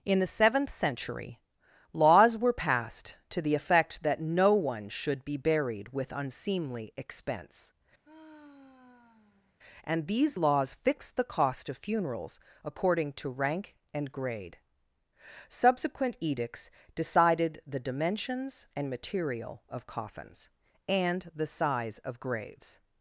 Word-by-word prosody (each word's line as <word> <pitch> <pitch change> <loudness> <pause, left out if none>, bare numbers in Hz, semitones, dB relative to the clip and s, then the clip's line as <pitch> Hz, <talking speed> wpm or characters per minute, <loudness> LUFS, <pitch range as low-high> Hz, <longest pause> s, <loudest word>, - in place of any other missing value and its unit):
In 195 -1 +2
the 185 -1 +2
seventh 260 +9 +4
century - - -3 0.5
laws 170 +9 +9
were 245 +2 +2
passed - - -1
to 175 - -3
the 150 -2 0
effect 165 +3 +3
that 155 -1 0
no 180 +6 +4
one 115 - -1
should 135 +4 -3
be 145 +1 -5
buried 130 -7 -1
with 135 -1 -5
unseemly 140 - -3
expense; - - -2 2.1
and 160 0 -2
these 275 - +1
laws 145 -5 +2
fixed 265 +2 0
the 250 - +1
cost 130 - 0
of 140 - -7
funerals 215 +4 -4 0.3
according 170 -7 0
to 140 - -5
rank 140 +9 -3 0.2
and 145 -2 -5
grade. 115 -10 -7 0.9
Subsequent 255 0 +3
edicts 130 -7 -2 0.2
decided 165 -1 +4
the 135 0 -5
dimensions 210 - -2
and 145 -1 -4
material 125 - -5
of - - -10
coffins, - - -9 0.4
and 180 -2 0
the 155 0 -2
size 135 -8 +1
of 130 -2 -10
graves. 120 -5 -6
155 Hz, 120 wpm, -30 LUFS, 135-190 Hz, 2.1 s, laws